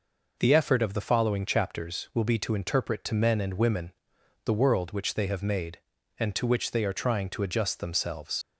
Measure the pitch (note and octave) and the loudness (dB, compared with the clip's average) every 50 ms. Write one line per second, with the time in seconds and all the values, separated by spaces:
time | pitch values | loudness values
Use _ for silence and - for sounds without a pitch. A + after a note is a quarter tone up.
0 | _ _ _ _ _ _ _ _ - A#2+ C#3+ D#3+ D3+ - C#3 A#2 A#2 G2+ G2+ G#2+ | _ _ _ _ _ _ _ _ 4 6 6 4 6 4 2 2 2 0 0 -4
1 | - - B2 A#2 A2+ A2 G#2 G2 G2 - - A#2 F#2+ - - - E2 E2+ - - | 0 2 2 2 4 2 0 0 -2 0 2 0 0 0 -4 -8 -8 -8 -8 -10
2 | - - _ A#2 G#2+ A2+ A#2 A2 - - A2 G2+ G2 - - C3 - - A2+ - | -12 -4 _ 0 2 2 0 0 0 -2 -2 -2 -2 0 -2 -2 0 0 -6 -4
3 | _ - A2+ G#2+ A2+ A#2 A2+ G#2+ G2+ F#2+ F#2 F#2 A2+ A#2+ A2 F2+ E2+ F2 _ _ | _ -2 0 2 2 2 2 2 0 -2 0 2 2 2 2 0 -4 -8 _ _
4 | _ _ _ _ _ _ _ _ _ - A2 G#2 C3 C#3 A#2+ F#2+ F2+ F2 - G2+ | _ _ _ _ _ _ _ _ _ -2 2 2 4 2 2 2 0 -2 -4 -4
5 | - - - - G#2 F#2 G2+ F2 G2+ G#2 G#2 F#2+ E2+ E2+ D#2+ - _ _ _ _ | -4 -4 -2 -2 0 0 -2 -2 0 0 0 0 -2 -4 -10 -14 _ _ _ _
6 | _ _ _ _ A#2 G#2+ - - - A#2 B2 A2+ - - - A#2 G#2+ G2 F#2+ - | _ _ _ _ -4 -4 -2 -2 2 2 2 0 0 -2 -2 0 0 0 -2 -2
7 | - B2+ A#2 G#2 G2 F#2 - - G2+ F#2 - A2+ G#2 - - - - F2 E2+ - | -2 0 0 0 -2 -4 -2 -2 -2 0 0 0 -2 -2 -2 -6 -6 -4 -4 -4
8 | - E2+ D#2+ D#2 D2+ - - - - _ _ | -4 -4 -6 -8 -8 -8 -8 -8 -8 _ _